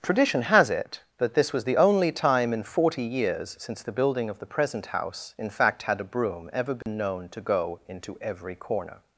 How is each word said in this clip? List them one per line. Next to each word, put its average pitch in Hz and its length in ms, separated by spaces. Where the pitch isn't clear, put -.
Tradition 196 380
has 147 300
it - 300
that 120 160
this 143 200
was 117 120
the 127 100
only 185 380
time 127 400
in 110 100
forty 160 400
years 110 560
since - 240
the 120 80
building 123 380
of 101 100
the 101 80
present 131 400
house - 500
in 107 140
fact - 320
had 101 160
a 98 60
broom 95 480
ever 127 200
been 110 240
known 95 340
to 110 100
go 87 480
into 92 320
every 90 340
corner. 90 440